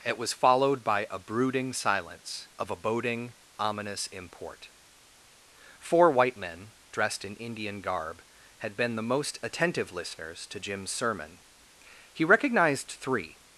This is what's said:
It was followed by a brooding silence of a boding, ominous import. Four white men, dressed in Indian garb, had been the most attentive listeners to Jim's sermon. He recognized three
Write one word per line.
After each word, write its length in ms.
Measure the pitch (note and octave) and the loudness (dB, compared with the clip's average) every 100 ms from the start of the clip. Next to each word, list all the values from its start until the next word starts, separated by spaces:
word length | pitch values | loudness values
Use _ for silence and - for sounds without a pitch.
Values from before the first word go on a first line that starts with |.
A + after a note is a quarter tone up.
It 120 | A#2+ A2+ | -2 -2
was 160 | A#2 | -4
followed 500 | - C3 B2+ C#3 C3+ | 4 6 8 6 2
by 240 | A2+ G#2 G#2+ | 2 0 0
a 80 | F#2+ | -8
brooding 540 | F#2 A2 C3 C3 C3 | -4 0 2 0 -4
silence 760 | A#2+ A2+ G2 E2+ E2+ - - - - | -2 0 0 -2 -14 -12 -14 -14 -10
of 140 | G2+ | -6
a 60 | G2+ | -4
boding, 580 | A2 A#2 A#2+ A#2 A#2+ - - - | -2 -2 -2 -4 -8 -14 -20 -4
ominous 480 | G#2+ G#2 G#2 G2 - | -2 -2 -6 -8 -8
import. 640 | F#2+ F2+ - E2+ - - - - - - - - - - - - - | -10 -14 -14 -14 -14 -20 -20 -20 -20 -20 -20 -20 -20 -20 -20 -20 -18
Four 320 | - E3+ E3+ | 2 8 8
white 260 | B2 B2+ G2+ | 8 4 2
men, 360 | F2+ E2 G#2+ - - | -10 -10 -16 -20 -10
dressed 340 | - G#2+ - | -2 -2 -2
in 120 | G2 G#2 | -10 -10
Indian 440 | A#2 A2 G#2 G2+ | -10 -8 -8 -6
garb, 420 | F#2+ F2+ D#2+ E2+ - - - - | -4 -4 -4 -12 -20 -20 -20 -10
had 180 | A2+ G2+ | -10 -2
been 200 | A#2+ A2+ | -2 -2
the 60 | |
most 360 | A2+ C3 C#3+ - | 0 -2 -2 -8
attentive 500 | A#2 - E3+ D#3 F#2+ | -10 0 0 0 -4
listeners 540 | F2+ E2 - D#2+ E2 - | -6 -10 -12 -12 -12 -12
to 120 | G#2 | -10
Jim's 300 | F#2+ G2 F#2+ | -8 -8 -6
sermon. 500 | - A#2+ G2+ D#2 F2+ - - - - - - - | -4 -2 -4 -10 -16 -20 -20 -20 -20 -20 -20 -20
He 120 | - | -4
recognized 640 | D#3+ A3 C#4+ A#3 E3 C3+ - | 4 6 6 4 4 2 -4
three 500 | - C3+ B2+ D#2 - - | -10 -2 -2 -2 -16 -20